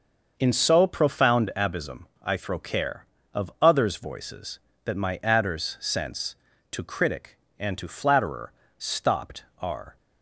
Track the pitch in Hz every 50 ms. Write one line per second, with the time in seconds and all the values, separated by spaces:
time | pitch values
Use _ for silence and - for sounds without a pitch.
0 | _ _ _ _ _ _ _ _ 135 127 117 - - - 165 170 185 180 - -
1 | 156 143 - - 143 120 120 120 113 - - - 101 98 85 85 73 71 64 62
2 | - _ _ _ _ - 98 92 - - 92 82 - - - 98 78 65 - -
3 | - _ _ _ _ _ _ 110 98 90 - _ 151 165 165 139 120 101 87 -
4 | - 76 64 50 - - - 50 - - - _ _ _ _ _ _ - 101 95
5 | 95 92 92 - - 110 113 113 101 98 82 78 - - - - - - - -
6 | 76 65 58 - - - - _ _ _ _ _ _ _ - - 90 - - -
7 | 180 143 85 69 - - _ _ _ _ _ _ 98 104 95 - - 85 - -
8 | - 143 139 135 110 78 67 58 57 - _ _ _ _ _ _ - - - -
9 | _ 131 104 71 - - - - - _ _ _ 92 90 76 57 50 - - _
10 | _ _ _ _